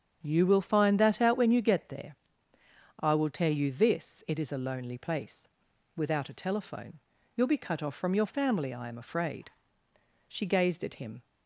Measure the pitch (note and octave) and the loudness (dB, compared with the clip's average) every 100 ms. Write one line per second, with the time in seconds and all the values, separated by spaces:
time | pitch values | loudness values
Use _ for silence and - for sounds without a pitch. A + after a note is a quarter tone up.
0 | _ _ D3 D#3+ F3+ G3 - G#3+ G3+ G3+ | _ _ -2 2 4 4 4 4 4 6
1 | A3 G#3 A#3 A#3 A#3 A#3+ A3+ F3+ - - | 4 4 2 4 4 4 4 0 -2 -12
2 | - C#3+ _ _ _ _ _ - - - | -12 -16 _ _ _ _ _ -20 -20 -4
3 | D#3 D3+ D#3 - E3 D3+ C#3+ C3+ A3+ D#3 | 0 2 0 0 0 2 0 2 2 2
4 | - - - D#3 D3 C3+ B2+ C3 B2 B2 | -4 -14 -6 -4 -4 -4 -4 -6 -6 -8
5 | - D#3 A2 - - _ _ _ _ - | -4 -4 -6 -18 -20 _ _ _ _ -6
6 | D3+ D3+ C#3 B2+ F#3 G#3 - A#2 A2 - | -2 -2 -4 -6 -4 -4 -4 -12 -12 -18
7 | _ _ _ - B3 D4+ - D#3+ D3 - | _ _ _ -2 0 0 -2 -4 -4 -2
8 | F3+ G3 G#3+ - C#4 G3+ C3+ B2 A#2+ A#2 | 0 2 0 0 0 0 -2 -6 -8 -10
9 | - E3+ E3+ - - _ _ _ _ _ | -6 -4 -2 -6 -14 _ _ _ _ _
10 | _ _ _ - F#3+ F#3+ F3+ E3+ - - | _ _ _ -6 0 2 2 0 -8 -8
11 | A2+ A#2 _ _ | -12 -12 _ _